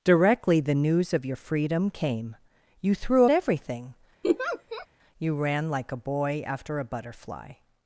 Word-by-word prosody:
Directly 180 -1 +6
the 145 0 0
news 165 +5 +2
of 160 -6 0
your 135 0 -4
freedom 160 +8 -1
came, 115 - -4 0.5
you 200 +1 +2
threw 250 +5 +5
everything; 130 - 0 1.2
you 160 -1 -1
ran 145 +1 -1
like 135 -4 -4
a - - -5
boy 145 +4 -3
after 145 +2 -5
a 140 - -4
butterfly.".... 120 -1 -11
150 Hz, 135 wpm, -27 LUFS, 130-170 Hz, 1.2 s, Directly